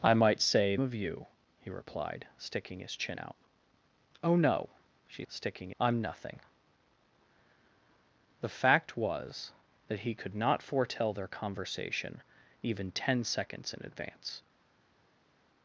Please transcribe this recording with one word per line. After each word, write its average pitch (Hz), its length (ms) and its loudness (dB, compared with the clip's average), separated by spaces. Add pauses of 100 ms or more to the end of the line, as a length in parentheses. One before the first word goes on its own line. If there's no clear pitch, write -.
"I 113 100 8
might 113 280 6
say 101 380 4
of 131 120 0
you," 101 360 -4 (320)
he - 100 -12
replied, - 560 -6 (100)
sticking - 440 -8
his - 160 -10
chin - 240 -6
out. - 180 -12 (880)
"Oh 170 140 6
no!" 143 320 4 (360)
she - 220 -10
sticking. - 440 -8 (100)
"I'm 120 220 4
nothing." - 380 -8 (2000)
The 110 100 -4
fact - 480 4
was - 560 -4 (340)
that 107 120 -2
he 113 140 -2
could 98 200 -8
not 120 280 2
foretell 120 520 0
their 95 140 -6
conversation - 920 -6 (400)
even 101 280 -2
ten 123 340 0
seconds - 480 -4
in - 140 -12
advance. - 560 -10 (1200)